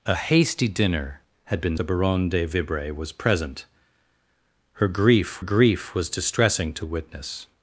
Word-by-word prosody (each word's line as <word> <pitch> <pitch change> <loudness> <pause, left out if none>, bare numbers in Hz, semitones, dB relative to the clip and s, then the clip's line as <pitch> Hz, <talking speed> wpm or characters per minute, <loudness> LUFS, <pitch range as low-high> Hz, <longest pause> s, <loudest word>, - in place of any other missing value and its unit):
A - - +2
hasty 160 -5 +3
dinner 85 -9 -2 0.2
had - - -4
been 85 -3 -2
the - - -2
Baronne 95 0 0
de 85 -1 -1
Vibray 75 -3 -4
was 80 +1 -8
present. 80 - -2 1.1
Her 105 - +1
grief 100 0 +3
grief 100 +1 +2
was - - -2
distressing 80 -1 +1
to 80 - -8
witness. 80 -1 -9
90 Hz, 140 wpm, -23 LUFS, 80-100 Hz, 1.1 s, hasty